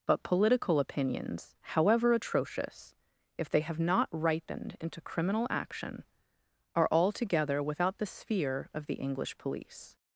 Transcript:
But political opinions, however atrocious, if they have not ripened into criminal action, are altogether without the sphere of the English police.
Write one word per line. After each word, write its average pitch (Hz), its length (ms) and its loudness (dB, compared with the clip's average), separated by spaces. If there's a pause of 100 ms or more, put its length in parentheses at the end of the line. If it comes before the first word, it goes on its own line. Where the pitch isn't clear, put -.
But - 160 4
political 196 560 4
opinions, - 800 -2
however 226 520 4
atrocious, - 840 -2 (420)
if 156 120 -4
they 151 120 4
have 156 180 -4
not 175 320 2
ripened 160 680 -2
into 160 200 -8
criminal 202 480 -2
action, - 540 -6 (720)
are 170 160 4
altogether 160 720 2
without 151 360 -2
the 214 80 -2
sphere 139 680 -4
of 151 140 -6
the - 80 -2
English 139 420 -4
police. - 600 -8 (180)